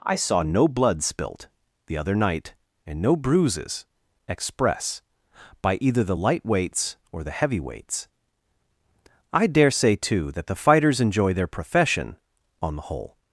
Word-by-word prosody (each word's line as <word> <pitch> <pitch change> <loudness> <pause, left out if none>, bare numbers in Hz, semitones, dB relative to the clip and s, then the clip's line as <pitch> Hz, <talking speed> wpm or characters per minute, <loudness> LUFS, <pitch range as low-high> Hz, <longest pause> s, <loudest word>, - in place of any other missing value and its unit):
I - - 0
saw 90 - +1
no 80 - +4
blood 125 - +1
spilt, - - -5 0.4
the 80 - -5
other 95 +6 -2
night, 100 -7 -1 0.3
and 75 +2 -9
no 150 +10 +4
bruises 150 -1 0 0.4
express, - - -2 0.6
by 95 -1 +1
either 125 -3 +2
the 95 -2 -2
'light 110 - 0
weights' 95 -6 -1
or 80 - -9
the 75 - -9
'heavy 135 -9 -1
weights.' 65 -7 -7 1.2
I 230 - +4
dare 150 -7 +6
say, 120 -5 +4
too, 90 -8 -2
that 85 +2 -9
the 95 - -4
fighters 150 -1 +5
enjoy 105 -5 +2
their 90 -1 -1
profession, - - 0 0.4
on 80 -2 -4
the 75 - -10
whole. - - -11
105 Hz, 155 wpm, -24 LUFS, 85-135 Hz, 1.2 s, dare